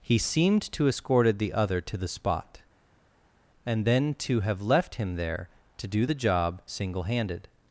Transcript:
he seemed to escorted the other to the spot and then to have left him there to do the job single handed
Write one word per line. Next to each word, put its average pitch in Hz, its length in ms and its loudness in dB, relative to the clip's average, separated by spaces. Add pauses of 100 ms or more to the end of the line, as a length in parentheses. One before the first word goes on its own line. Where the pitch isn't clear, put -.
he 120 160 2
seemed 190 440 2 (120)
to 147 140 2
escorted 120 520 2
the 104 140 -2
other 95 280 0
to - 160 -8
the 92 100 -4
spot - 520 -6 (1040)
and 110 200 -2
then 135 340 2
to 120 220 0
have 98 200 -2
left 131 340 0
him 92 200 -4
there 85 340 -4 (280)
to - 100 -10
do 104 200 0
the 156 80 -2
job 90 520 0
single 92 380 -6
handed 101 440 -4 (220)